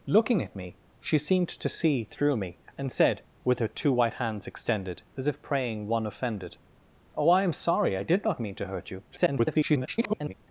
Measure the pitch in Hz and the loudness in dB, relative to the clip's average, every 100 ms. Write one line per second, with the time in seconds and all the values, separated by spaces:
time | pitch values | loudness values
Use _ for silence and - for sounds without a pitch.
0 | - 185 226 214 104 98 92 - _ _ | 4 2 4 0 0 -6 -10 -12 _ _
1 | - 151 - 185 175 - 135 - 160 135 | 0 0 2 2 2 -2 -2 2 2 0
2 | 107 - 147 123 92 - - - 139 - | -4 0 0 2 -2 -8 -18 -8 -6 2
3 | 151 107 - _ 131 127 113 - 143 120 | 2 2 -8 _ 0 2 0 0 2 2
4 | 117 - 117 107 98 - - 107 92 87 | 2 0 -4 -4 -8 -6 -2 -2 -2 -8
5 | - - 135 139 - 139 123 110 104 113 | -10 -4 -4 -4 -4 -2 -2 -4 -2 -2
6 | 110 - 123 104 90 - _ _ _ _ | -2 -4 -4 -4 -8 -12 _ _ _ _
7 | _ - 151 180 196 - - 190 151 95 | _ 0 4 4 2 0 0 2 0 0
8 | 101 190 220 160 110 95 95 95 - 95 | 0 2 2 -2 -4 -4 -4 -4 -6 -12
9 | - - 165 139 117 - - 143 131 - | -10 -2 0 2 2 2 2 0 0 -2
10 | 226 202 151 - _ | -2 -4 -6 -10 _